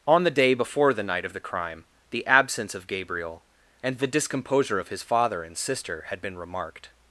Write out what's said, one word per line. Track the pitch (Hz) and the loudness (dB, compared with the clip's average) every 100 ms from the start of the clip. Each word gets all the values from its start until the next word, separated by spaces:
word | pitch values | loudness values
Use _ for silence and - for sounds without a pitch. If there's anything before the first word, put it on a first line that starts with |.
| - | 6
On | 170 | 4
the | 175 | 6
day | 139 131 | 4 4
before | 127 120 143 143 | 4 0 4 4
the | 110 | 4
night | 101 90 | -2 -2
of | 90 | -4
the | 92 | -8
crime, | - 92 85 82 - _ _ | -6 -4 -4 -8 -18 _ _
the | 117 | -6
absence | - 135 131 - 104 | 4 6 6 -4 -6
of | 98 92 | -8 -6
Gabriel | 95 92 87 82 82 _ _ _ _ | -8 -4 -6 -6 -10 _ _ _ _
and | 127 123 | -6 -2
the | 131 | 0
discomposure | 147 - 139 - 139 131 101 | 0 -2 -6 0 2 2 -2
of | 87 | -2
his | 98 | -10
father | - 117 120 92 | 0 2 2 -2
and | 82 85 | -8 -8
sister | - 131 - 80 - | -4 -4 -6 -10 -8
had | 98 | -8
been | 101 90 | -8 -10
remarked. | 87 92 82 - - _ _ | -8 -6 -6 -10 -20 _ _